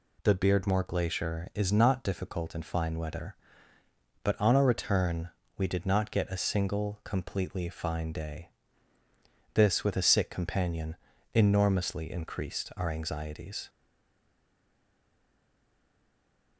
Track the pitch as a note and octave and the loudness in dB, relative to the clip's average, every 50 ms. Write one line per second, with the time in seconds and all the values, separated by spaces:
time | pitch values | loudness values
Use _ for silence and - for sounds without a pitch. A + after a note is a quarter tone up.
0 | _ _ _ _ _ G#2+ G2 F#2 - G2 G2 G2 F#2 G2 F#2 F#2+ F#2 - F2 F2 | _ _ _ _ _ 2 2 4 4 4 4 4 2 2 2 0 0 0 0 0
1 | E2+ E2 - - - E2 E2 E2 E2 - _ G#2 G#2 F2+ G#2 G#2+ A2+ B2+ C3 B2 | 0 0 -2 -2 -2 -2 -2 -4 -6 -6 _ -2 0 2 4 6 6 4 4 2
2 | _ G2 F2+ - - - - F2 E2 E2 - E2 E2+ - - F2 E2 D#2+ D#2+ E2 | _ -4 -4 -4 -6 -6 -4 -6 -6 -4 -6 -8 -8 -2 -2 -2 0 0 -2 -2
3 | E2 D#2+ D#2+ D#2+ D#2 - - _ _ _ - - - _ _ _ _ _ _ _ | -4 -4 -6 -8 -8 -10 -14 _ _ _ -20 -20 -20 _ _ _ _ _ _ _
4 | _ _ _ _ _ G#2 G2+ - G2+ A2+ B2+ C#3 C#3 C3 A#2 - - - G2+ F#2+ | _ _ _ _ _ -2 -2 2 4 4 4 6 4 4 2 0 0 0 2 2
5 | F2+ F2 E2 E2 E2 E2+ _ _ _ _ _ - G2 F2+ F2+ F2 E2 F#2+ F#2+ G#2+ | 2 2 0 -2 -4 -8 _ _ _ _ _ -2 -2 0 0 -2 0 2 0 0
6 | G#2 - - G2+ E2 - F#2+ - - - - G#2+ G2 F#2+ G2+ G#2 G#2 G#2 G#2 - | 0 0 -2 -2 -2 -2 -4 -6 -6 -2 0 0 0 0 0 -2 -2 -4 -6 -10
7 | _ - - F#2+ F2+ - - G2 F#2 - - F#2 F2 E2+ - - - E2 E2 E2 | _ -4 -4 -4 -4 -2 -2 -2 -2 -2 -2 -4 -4 -4 -6 -4 -4 -2 -2 -2
8 | D#2+ D#2+ D#2 D#2+ D#2 D2+ D2+ D#2+ E2 - _ _ _ _ _ _ _ _ _ _ | -2 -4 -4 -6 -6 -6 -8 -10 -14 -16 _ _ _ _ _ _ _ _ _ _
9 | _ _ _ _ _ _ _ _ _ _ _ - G#2+ G2 - - - G#2 F2+ F#2+ | _ _ _ _ _ _ _ _ _ _ _ 6 6 6 4 0 -2 0 0 0
10 | - - - G#2+ F#2 - - - F2+ - - G2 F2+ F2 E2 D#2+ D#2+ D#2+ D#2+ _ | 2 2 2 2 2 0 -4 -4 -4 -2 0 0 0 0 -2 -4 -4 -6 -8 _
11 | _ _ _ _ _ _ _ A2+ G#2 G2+ G2+ G2+ G#2 G2+ F#2+ F#2 F2 - - E2 | _ _ _ _ _ _ _ 4 4 6 6 4 4 4 2 0 -2 -4 -6 -6
12 | E2 D2+ - E2+ D#2+ - - - D#2 D2 - - - - - - F2+ E2+ D#2 D#2+ | -6 -4 -6 -6 -6 -6 -6 -6 -6 -6 -8 -10 -10 -10 -6 -4 -4 -4 -2 -4
13 | D#2 - D#2+ D2+ D#2 D#2 D2+ - D#2+ F2+ G#2+ - - - _ _ _ _ _ _ | -4 -4 -6 -6 -6 -8 -8 -10 -10 -10 -10 -10 -12 -12 _ _ _ _ _ _
14 | _ _ _ _ _ _ _ _ _ _ _ _ _ _ _ _ _ _ _ _ | _ _ _ _ _ _ _ _ _ _ _ _ _ _ _ _ _ _ _ _
15 | _ _ _ _ _ _ _ _ _ _ _ _ _ _ _ _ _ _ _ _ | _ _ _ _ _ _ _ _ _ _ _ _ _ _ _ _ _ _ _ _
16 | _ _ _ _ _ _ _ _ _ _ _ | _ _ _ _ _ _ _ _ _ _ _